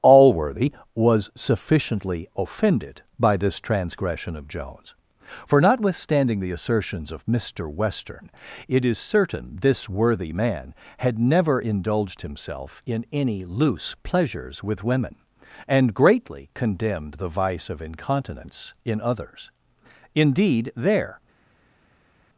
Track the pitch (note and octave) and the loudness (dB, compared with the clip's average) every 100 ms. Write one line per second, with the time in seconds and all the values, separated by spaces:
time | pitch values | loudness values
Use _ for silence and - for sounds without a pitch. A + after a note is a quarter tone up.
0 | C3 C3+ C3+ E2+ D2 F#2 B2+ - - - | 10 10 10 6 -2 -2 -2 -4 -10 2
1 | A#2 A2+ G#2 - - A2+ - D#3 - G#2+ | 4 4 0 -8 -2 -2 2 0 2 -4
2 | F#2+ F2 - - F#2 - A3 C#3 C#2+ - | -4 -6 -6 -6 -6 0 2 2 -2 -16
3 | _ - A2+ G2+ G2 - - G#2 F2 - | _ 0 2 4 0 -2 -2 -2 -2 -4
4 | F#2 D#2+ - D#2+ D2 E2 C#2 - - _ | -6 -4 -8 -10 -10 -10 -12 -14 -20 _
5 | _ _ - - - C#3+ F3 B3 G3+ F3 | _ _ -20 -20 2 4 6 4 0 -2
6 | - D3 C3 G#2 F#2 E2+ - A2+ - F2+ | -2 2 2 0 -4 -6 -2 -2 -2 -8
7 | D2 D#2 - A#2 - - D#2+ D#2 G#2+ - | -10 -8 -2 -2 -2 -10 -10 -4 -4 -4
8 | - - - - - - - C3 B2 A2 | -14 -18 -20 -20 -20 -18 -2 0 2 -2
9 | - G#3 F#3 D#2 B1 D#2 C3+ B2+ - F#2+ | 0 0 0 -4 -10 0 0 0 -4 0
10 | A#2 G#2 E2 E2 A#2 E2 C2+ - - - | 0 0 -4 -2 -2 -4 -10 -20 -20 -4
11 | B2+ A2+ A#2+ E3 D#3+ B2+ A2+ G2+ G2 G#2+ | -4 0 2 2 2 0 0 -2 0 -2
12 | G2+ - D#2 D2 - C#2 C#2 - - A2+ | -2 -8 -12 -12 -12 -12 -12 -14 -6 -6
13 | - C#3+ C3 G2+ F2+ G2 D3+ F2 - - | -4 -4 -2 -4 -6 0 0 0 -8 -12
14 | - F3+ D#3 D#2 B1+ - G2+ G#2 A2 C3 | -2 0 0 -4 -12 -8 -6 -4 0 0
15 | G2+ - _ _ - - - C3+ B2+ G#2 | -2 -8 _ _ -20 -20 0 2 2 6
16 | D3+ A#3+ - C#2 C#2+ - A#2 F2+ A2 F2 | 4 4 -2 -18 -16 -4 -2 0 -2 -4
17 | D2+ D2 F2+ E2+ F#2+ F2 - D#2 D#2+ E2 | -8 -8 -6 -2 -2 -2 -6 -8 -10 -12
18 | - C#3 - D2+ - - - _ A#2+ G#2+ | -4 -4 -4 -12 -14 -18 -18 _ -6 -4
19 | A#2+ A#2+ - - - _ _ _ _ - | -2 -4 -8 -16 -20 _ _ _ _ -20
20 | _ D3+ D3+ C3 G#3 A#2 A#2+ - C#3+ G#3 | _ 2 4 4 2 2 -2 -2 0 0
21 | - - _ _ _ _ _ _ _ _ | -2 -12 _ _ _ _ _ _ _ _
22 | _ _ _ | _ _ _